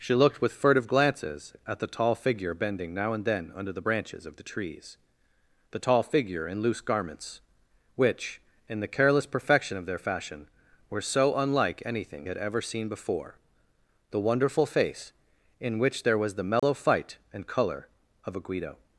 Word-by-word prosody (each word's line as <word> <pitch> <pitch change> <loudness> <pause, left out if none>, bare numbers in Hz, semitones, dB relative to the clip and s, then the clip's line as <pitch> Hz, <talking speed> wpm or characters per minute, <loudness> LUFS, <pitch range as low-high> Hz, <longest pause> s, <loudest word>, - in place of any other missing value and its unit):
She 125 - +1
looked 140 +3 +6
with 120 - +3
furtive 135 -4 +5
glances 105 - +2
at - - -4
the - - -3
tall 115 0 +1
figure 110 -8 -1
bending 95 -2 -4
now 100 +5 -1
and 110 -2 -4
then 95 -7 -1
under 95 0 -6
the 95 - -9
branches 110 -2 -2
of - - -14
the - - -18
trees; - - -9 0.8
the - - -5
tall 125 -2 +5
figure 95 - 0
in 100 +4 -5
loose 115 0 +1
garments, 85 -8 -4 0.6
which, - - +1 0.3
in 110 -2 -5
the 105 - -3
careless 140 +3 +4
perfection 135 -5 +2
of 90 -1 -9
their 90 -2 -4
fashion, 75 -1 -6 0.4
were - - -4
so 135 +1 +3
unlike 140 -1 +1
anything 95 -9 -6
had 90 - -6
ever 105 +3 -2
seen 110 -1 -5
before; 105 - -5 0.7
the 105 - 0
wonderful 135 +7 +3
face - - -1 0.5
in 115 -3 -3
which 135 +2 +1
there 110 - +5
was 105 -2 -1
the 100 - -4
mellow 120 +9 +3
fight - - +1 0.2
and - - -11
colour - - -1 0.4
of - - -8
a - - -6
Guido. 95 -2 -7
110 Hz, 175 wpm, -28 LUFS, 95-130 Hz, 0.8 s, looked